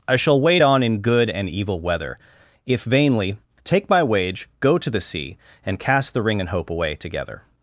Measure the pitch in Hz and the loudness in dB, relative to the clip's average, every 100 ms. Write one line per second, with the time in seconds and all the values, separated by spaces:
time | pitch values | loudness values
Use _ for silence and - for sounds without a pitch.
0 | - 131 - 143 156 180 139 135 120 110 | 0 0 4 4 4 4 4 4 2 0
1 | 110 120 113 87 95 87 101 90 87 85 | 2 2 2 -2 -4 -4 -4 -4 -2 -4
2 | 71 60 _ _ _ _ - 123 117 131 | -4 -12 _ _ _ _ -4 -4 0 2
3 | 147 117 95 101 _ _ - 185 - 185 | 2 2 -2 -6 _ _ -2 -2 2 0
4 | 143 104 90 92 - _ 135 165 - 107 | 2 0 0 -6 -14 _ 0 0 0 -4
5 | - 85 69 - _ _ - 95 - 135 | -4 -6 -10 -14 _ _ -8 -4 0 0
6 | 131 127 107 104 87 92 78 85 80 76 | 0 -2 -2 -2 -4 -6 -4 -4 -4 -4
7 | 85 76 65 50 _ _ | -8 -8 -10 -14 _ _